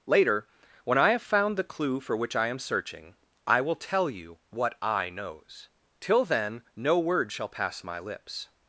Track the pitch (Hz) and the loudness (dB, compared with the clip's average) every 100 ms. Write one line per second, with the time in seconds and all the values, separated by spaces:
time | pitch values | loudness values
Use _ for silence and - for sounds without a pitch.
0 | - 175 143 104 - _ _ - - 127 | 4 4 4 2 -2 _ _ -10 2 4
1 | 170 233 - 202 208 196 185 - 147 131 | 6 4 2 2 2 -2 -6 -4 -2 -2
2 | - 110 113 120 113 127 - 104 - 80 | -2 -2 0 0 -2 -4 -2 -4 -4 -14
3 | 80 _ _ _ - 120 143 160 - 190 | -18 _ _ _ 2 2 4 -4 -2 -2
4 | 175 101 82 85 _ 110 120 - 107 104 | -2 -4 -14 -18 _ -2 -2 0 0 0
5 | 90 90 98 78 _ - - _ _ _ | -2 -6 -10 -12 _ -20 -20 _ _ _
6 | - 226 202 127 104 117 _ - 131 175 | 2 2 4 0 0 -8 _ -4 2 2
7 | 165 175 110 - 107 - 95 - 90 87 | 2 0 -2 -4 -8 -4 -4 -4 -10 -8
8 | 95 98 - - - _ | -8 -12 -12 -14 -14 _